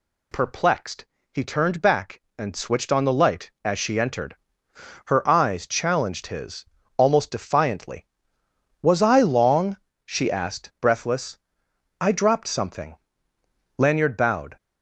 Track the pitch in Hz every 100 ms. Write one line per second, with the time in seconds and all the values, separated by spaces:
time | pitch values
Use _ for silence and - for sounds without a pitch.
0 | _ _ _ - 127 - 175 - - -
1 | - _ _ - 127 151 165 175 202 120
2 | 98 - _ - 104 - - 120 - 135
3 | 135 131 165 87 - _ 107 101 - 110
4 | 123 - - - _ _ _ - - -
5 | - 135 - 165 131 92 - - 165 175
6 | 107 90 - 85 60 - _ _ _ -
7 | 131 147 - 113 - 147 151 95 - 85
8 | _ _ _ _ _ _ _ _ 151 175
9 | 214 262 214 123 120 147 190 196 _ _
10 | - - 123 98 90 - - _ 120 117
11 | 120 127 - - _ _ _ _ _ _
12 | 180 208 208 226 - - 95 - 78 82
13 | _ _ _ _ _ _ _ - 139 156
14 | 151 113 117 95 71 - _ _